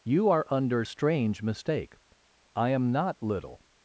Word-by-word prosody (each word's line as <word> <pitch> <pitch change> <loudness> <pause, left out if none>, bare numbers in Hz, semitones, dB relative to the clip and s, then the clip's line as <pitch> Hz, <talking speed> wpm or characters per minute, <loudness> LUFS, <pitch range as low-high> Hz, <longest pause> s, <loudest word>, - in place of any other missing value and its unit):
You 170 - +4
are 160 -4 +4
under 130 -3 +1
strange 115 -3 0
mistake. 110 -1 -3 0.6
I 120 +2 +2
am 125 -2 +2
not 155 +5 0
little. 105 -2 -5
125 Hz, 140 wpm, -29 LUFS, 115-150 Hz, 0.6 s, You